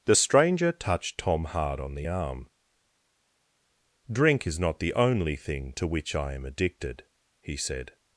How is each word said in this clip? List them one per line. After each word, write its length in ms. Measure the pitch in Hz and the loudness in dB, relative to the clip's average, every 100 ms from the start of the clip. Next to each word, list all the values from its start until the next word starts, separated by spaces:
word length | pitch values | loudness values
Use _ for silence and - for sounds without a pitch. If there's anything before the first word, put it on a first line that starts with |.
The 100 | - | 6
stranger 580 | 107 - 135 165 180 170 | 4 8 6 6 4 0
touched 480 | - - 87 - - | 0 -2 -2 -2 -4
Tom 280 | 95 82 80 | 0 0 0
Hard 340 | 85 76 69 | -2 -2 -4
on 140 | 67 | -8
the 140 | 69 82 | -6 -4
arm. 420 | 92 73 64 62 _ _ _ _ _ _ _ _ _ _ _ _ _ _ _ - | -4 -4 -8 -12 _ _ _ _ _ _ _ _ _ _ _ _ _ _ _ -6
"Drink 360 | 113 156 139 - | 2 2 2 -2
is 120 | 80 | -2
not 200 | 87 78 | -2 0
the 140 | 87 | -2
only 440 | - 123 117 80 71 | 2 2 2 -2 -4
thing 360 | - 71 67 | -6 -6 -6
to 140 | - 85 | -6 -2
which 280 | 80 - | -2 -2
I 200 | 78 69 | -4 -4
am 100 | 67 | -6
addicted," 600 | 67 67 90 _ 69 60 _ _ _ _ | -10 -2 -2 _ -10 -10 _ _ _ _
he 160 | - 71 | -10 -8
said. 360 | - 65 64 _ _ | -6 -8 -10 _ _